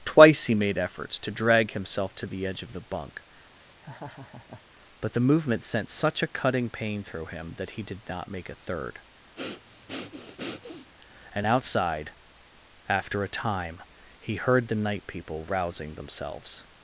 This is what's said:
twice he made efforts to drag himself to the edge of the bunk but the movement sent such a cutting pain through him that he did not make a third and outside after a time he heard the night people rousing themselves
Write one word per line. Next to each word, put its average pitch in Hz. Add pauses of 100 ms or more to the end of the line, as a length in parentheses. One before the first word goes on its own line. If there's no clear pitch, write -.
twice 156
he 117
made 101
efforts -
to -
drag 113
himself 98
to -
the 95
edge 95
of 92
the 90
bunk 78 (1800)
but -
the 120
movement 139
sent -
such -
a 165
cutting 123
pain 104
through 80
him 82
that 95
he -
did 101
not -
make 92
a -
third 71 (2250)
and 104
outside 92 (760)
after 98
a 92
time 90 (380)
he 107
heard 127
the 113
night 104
people 80
rousing 87
themselves - (200)